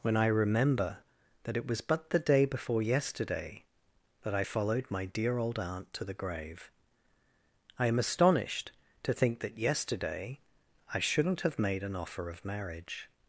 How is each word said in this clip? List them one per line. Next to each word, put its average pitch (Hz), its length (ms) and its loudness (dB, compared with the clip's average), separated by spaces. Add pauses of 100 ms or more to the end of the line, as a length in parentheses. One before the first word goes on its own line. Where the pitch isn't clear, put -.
When 113 160 4
I 110 80 6
remember 110 720 4 (440)
that 113 140 -4
it 123 100 -4
was 117 140 -2
but - 280 -2
the 175 100 4
day 139 260 6
before 120 360 -2
yesterday 107 840 -2 (580)
that 104 100 -2
I 98 100 0
followed 110 480 0
my 95 160 -2
dear 113 320 -2
old 117 220 -2
aunt 92 340 -6
to 104 120 -6
the 98 80 -6
grave, 82 580 -8 (1040)
I 123 100 2
am 117 120 2
astonished 147 720 2 (320)
to 131 100 0
think 117 260 2
that 110 180 -6
yesterday 110 840 -2 (540)
I - 60 0
shouldn't 165 420 0
have - 180 0
made 98 240 2
an 98 120 -4
offer 87 340 -6
of 85 160 -12
marriage." 95 640 -8 (180)